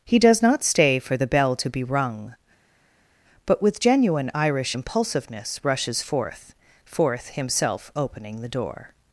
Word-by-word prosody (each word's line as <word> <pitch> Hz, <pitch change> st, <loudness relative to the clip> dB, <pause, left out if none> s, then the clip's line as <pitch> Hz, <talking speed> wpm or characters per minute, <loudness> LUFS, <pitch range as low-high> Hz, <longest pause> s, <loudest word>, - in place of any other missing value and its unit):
He 240 Hz, -, +4 dB
does 230 Hz, -1 st, +7 dB
not 245 Hz, +6 st, +4 dB
stay 130 Hz, -2 st, +5 dB
for 130 Hz, 0 st, -3 dB
the 135 Hz, 0 st, -1 dB
bell 135 Hz, -2 st, +2 dB
to 135 Hz, -, -3 dB
be 130 Hz, 0 st, -5 dB
rung, 125 Hz, -4 st, -4 dB, 1.1 s
but -, -, +1 dB
with 210 Hz, 0 st, +1 dB
genuine 230 Hz, -, +3 dB
Irish 140 Hz, -5 st, -1 dB
impulsiveness 130 Hz, -, -4 dB
rushes 130 Hz, -4 st, -1 dB
forth -, -, -6 dB, 0.3 s
forth, 120 Hz, 0 st, -2 dB
himself 130 Hz, -4 st, -2 dB
opening 115 Hz, -6 st, -7 dB
the 120 Hz, -, -9 dB
door. -, -, -8 dB
135 Hz, 145 wpm, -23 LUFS, 125-175 Hz, 1.1 s, does